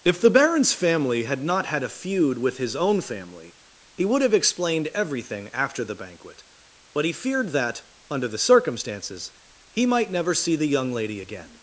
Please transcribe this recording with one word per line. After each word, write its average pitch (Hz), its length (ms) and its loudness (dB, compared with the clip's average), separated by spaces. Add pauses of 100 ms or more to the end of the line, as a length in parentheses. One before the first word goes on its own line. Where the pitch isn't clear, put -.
If 170 160 2
the 226 120 8
baron's 285 420 4
family 143 500 0
had 131 200 -4
not 175 240 -2
had 147 160 0
a 117 60 -4
feud 170 500 0
with 123 180 0
his 120 180 -4
own 185 260 2
family, 90 520 -12 (400)
he 180 100 -2
would 254 200 2
have 233 100 4
explained 165 640 2
everything 120 580 -4
after 127 300 -2
the 107 100 -6
banquet, 90 500 -14 (480)
but 151 140 -2
he 165 60 -2
feared 254 380 -4
that, 127 340 -2 (260)
under 131 180 -2
the 107 120 -6
circumstances, 113 920 2 (380)
he 240 160 0
might 240 240 0
never 175 240 -2
see 165 220 0
the 151 120 0
young 135 240 0
lady 107 300 -4
again. 95 320 -12 (120)